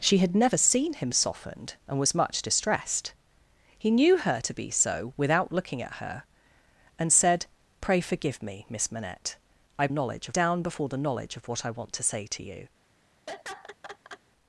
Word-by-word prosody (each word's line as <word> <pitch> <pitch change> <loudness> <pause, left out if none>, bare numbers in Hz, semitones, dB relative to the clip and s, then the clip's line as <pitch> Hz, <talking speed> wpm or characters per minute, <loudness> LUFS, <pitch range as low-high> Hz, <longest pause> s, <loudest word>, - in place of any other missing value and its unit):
She 200 - +6
had 190 0 +2
never 250 +4 +4
seen 290 +6 +5
him 125 - -5
softened, - - -1
and 140 - -4
was 140 +3 +3
much 165 - 0
distressed. - - 0 0.6
He 220 - 0
knew 305 +11 +6
her - - -1
to - - -4
be - - -10
so, 120 - +1
without 160 +6 +2
looking 170 -8 -4
at - - -10
her, - - -10 0.7
and 165 0 -1
said: 175 +1 +7 0.3
"Pray 190 -3 +2
forgive 160 - -4
me, 100 0 -12
Miss 110 0 -2
Manette. 115 -1 -8 0.4
I 140 0 +2
knowledge 140 -5 -5
down 175 -1 +2
before 160 -5 -5
the 135 0 -5
knowledge 135 -4 -5
of 120 - -20
what 120 -1 -5
I 120 - -4
want 115 -1 -12
to 130 - -4
say 110 -3 0
to - - -7
you. - - -15
150 Hz, 170 wpm, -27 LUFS, 120-185 Hz, 0.7 s, said